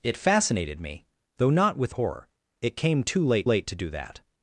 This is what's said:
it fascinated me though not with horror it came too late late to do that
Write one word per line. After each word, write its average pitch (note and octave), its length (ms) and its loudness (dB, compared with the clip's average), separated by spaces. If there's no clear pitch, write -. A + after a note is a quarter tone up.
it - 140 -2
fascinated G2 600 2
me D#2+ 260 -10
though B2+ 140 4
not F#3 260 2
with B2+ 180 -4
horror F#2+ 380 -6
it A#2 140 -2
came D#3 280 0
too F3+ 220 0
late A2+ 240 4
late A2 240 2
to - 80 -10
do F2 160 -6
that C#2+ 300 -12